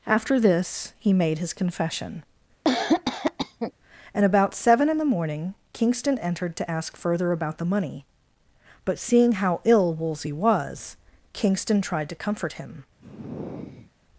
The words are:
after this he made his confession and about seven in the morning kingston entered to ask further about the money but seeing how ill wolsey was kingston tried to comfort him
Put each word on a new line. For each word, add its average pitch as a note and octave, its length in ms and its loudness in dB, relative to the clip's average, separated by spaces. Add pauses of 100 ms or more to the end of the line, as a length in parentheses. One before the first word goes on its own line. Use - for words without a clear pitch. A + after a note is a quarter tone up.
after C4 320 2
this F3+ 580 2
he G3+ 160 2
made D#3+ 240 2
his E3 160 -6
confession E3 680 -4 (1900)
and G3+ 100 4
about G3 320 4
seven A#3+ 320 4
in D#4 100 0
the D#4 80 0
morning E3+ 500 -2 (180)
kingston B3 460 0
entered F3 360 -4
to F3 160 -4
ask E3 260 -6
further F3 360 0
about D#3 260 -2
the E3 80 -6
money F3 400 -2 (800)
but F#3 140 -2
seeing A#3+ 340 4
how F#3 300 0
ill G3+ 300 6
wolsey D#3+ 380 -4
was D#3+ 640 -2 (380)
kingston G3 480 0
tried D#3 280 -4
to E3 60 -10
comfort G3+ 380 -6
him C3+ 320 -14 (1300)